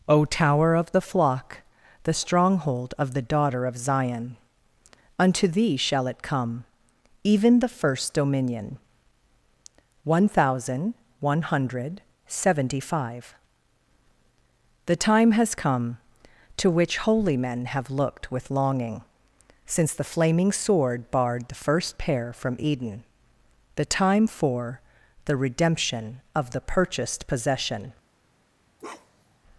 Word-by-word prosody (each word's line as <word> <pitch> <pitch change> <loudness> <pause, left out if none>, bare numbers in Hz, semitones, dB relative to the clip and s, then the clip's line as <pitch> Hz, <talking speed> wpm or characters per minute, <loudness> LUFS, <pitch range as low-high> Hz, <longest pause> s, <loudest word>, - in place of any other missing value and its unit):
"O 150 0 +6
tower 160 +2 +4
of 165 0 0
the 185 - +4
flock, 150 -9 0 0.4
the 160 - 0
stronghold 175 -10 +1
of 140 -4 -2
the 140 - -1
daughter 140 -2 0
of 125 -1 -5
Zion, 125 -2 -2 0.8
unto 185 +2 +4
thee 205 -2 +2
shall 130 0 +1
it 125 - -8
come, 120 -4 -4 0.6
even 230 +4 +6
the 255 - +1
first 155 - -2
dominion."(one 135 - -3
thousand 130 - 0 0.3
one 145 +3 +1
hundred 145 - -3 0.3
seventy 140 -7 0
five) 120 -7 -5 1.5
The 175 0 +2
time 220 +3 +6
has 225 0 +3
come, 120 -5 -2 0.6
to 190 - +3
which 170 0 +2
holy 220 -9 +2
men 125 -1 -3
have 135 0 -5
looked 135 -1 -3
with 130 +1 -6
longing 130 -4 -2 0.6
since 165 -6 +1
the 145 - -5
flaming 170 +4 +2
sword 125 - 0
barred 120 -2 -1
the - - -12
first 160 +4 -1
pair 120 -8 -3
from 125 +1 -5
Eden, 125 -8 -4 0.7
the 150 - 0
time 195 +6 +3
for 125 - -3 0.5
"the 150 - +1
redemption 130 -4 -1
of 145 -6 -2
the 130 - -5
purchased 175 -10 -2
possession." 135 -1 -2
140 Hz, 115 wpm, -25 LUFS, 125-170 Hz, 1.5 s, O